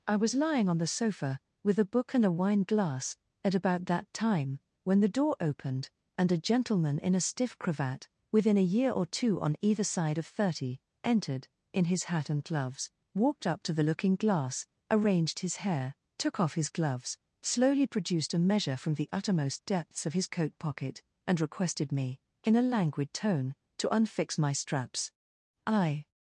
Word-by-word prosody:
I 210 Hz, -, +3 dB
was 225 Hz, +3 st, +2 dB
lying 285 Hz, -7 st, +3 dB
on 170 Hz, -2 st, +2 dB
the 170 Hz, -, 0 dB
sofa, 155 Hz, -, -1 dB, 0.2 s
with 205 Hz, +1 st, +2 dB
a 215 Hz, -, +5 dB
book 245 Hz, +7 st, -1 dB
and 235 Hz, -4 st, +6 dB
a 195 Hz, -, +4 dB
wine 195 Hz, +4 st, +3 dB
glass, 180 Hz, -10 st, 0 dB, 0.3 s
at 200 Hz, -1 st, +2 dB
about 180 Hz, -2 st, +1 dB
that 180 Hz, +2 st, -1 dB
time, 155 Hz, -12 st, 0 dB, 0.2 s
when 190 Hz, +1 st, +5 dB
the 215 Hz, -1 st, +5 dB
door 285 Hz, +7 st, +2 dB
opened, 140 Hz, -4 st, -3 dB, 0.3 s
and 180 Hz, 0 st, +3 dB
a 175 Hz, -3 st, +2 dB
gentleman 210 Hz, -, +2 dB
in 185 Hz, +3 st, +1 dB
a 185 Hz, -, +3 dB
stiff 245 Hz, +7 st, -1 dB
cravat, 140 Hz, -7 st, -3 dB, 0.2 s
within 215 Hz, -1 st, +5 dB
a 185 Hz, -2 st, +4 dB
year 250 Hz, +5 st, +3 dB
or 185 Hz, -, 0 dB
two 195 Hz, +2 st, 0 dB
on 150 Hz, 0 st, +1 dB
either 210 Hz, +1 st, +3 dB
side 165 Hz, -4 st, 0 dB
of 165 Hz, -, -2 dB
thirty, 150 Hz, -, -2 dB, 0.2 s
entered, 175 Hz, -, 0 dB, 0.2 s
in 185 Hz, -2 st, +2 dB
his 180 Hz, 0 st, +1 dB
hat 160 Hz, -3 st, -2 dB
and 145 Hz, -1 st, -1 dB
gloves; 140 Hz, -5 st, -4 dB, 0.2 s
walked 230 Hz, +2 st, +1 dB
up 170 Hz, +4 st, -1 dB
to 170 Hz, -, -1 dB
the 155 Hz, -1 st, +3 dB
looking 160 Hz, +5 st, +2 dB
glass; 180 Hz, -11 st, 0 dB, 0.2 s
arranged 195 Hz, -8 st, +3 dB
his 180 Hz, -2 st, -3 dB
hair; 155 Hz, -9 st, -2 dB, 0.2 s
took 305 Hz, -1 st, -2 dB
off 150 Hz, -5 st, +2 dB
his 155 Hz, -2 st, -1 dB
gloves; 135 Hz, -7 st, -2 dB, 0.2 s
slowly 270 Hz, +2 st, +4 dB
produced 175 Hz, -, -1 dB
a 170 Hz, -, +3 dB
measure 185 Hz, -8 st, +3 dB
from 155 Hz, +4 st, -2 dB
the 150 Hz, 0 st, -3 dB
uttermost 180 Hz, -9 st, -1 dB
depths 180 Hz, -5 st, -3 dB
of 165 Hz, -, -3 dB
his 185 Hz, 0 st, +1 dB
coat 160 Hz, -4 st, -3 dB
pocket; 145 Hz, -4 st, -6 dB, 0.2 s
and 180 Hz, -3 st, +2 dB
requested 155 Hz, -1 st, -2 dB
me, 135 Hz, -1 st, -3 dB, 0.2 s
in 220 Hz, 0 st, +6 dB
a 240 Hz, -, +6 dB
languid 165 Hz, -, +1 dB
tone, 145 Hz, -11 st, -1 dB, 0.2 s
to -, -, 0 dB
'unfix' 215 Hz, -6 st, +1 dB
my 145 Hz, -3 st, +2 dB
straps. 140 Hz, -2 st, -2 dB, 0.6 s
I 165 Hz, -9 st, +1 dB
180 Hz, 185 wpm, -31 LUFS, 150-210 Hz, 0.6 s, and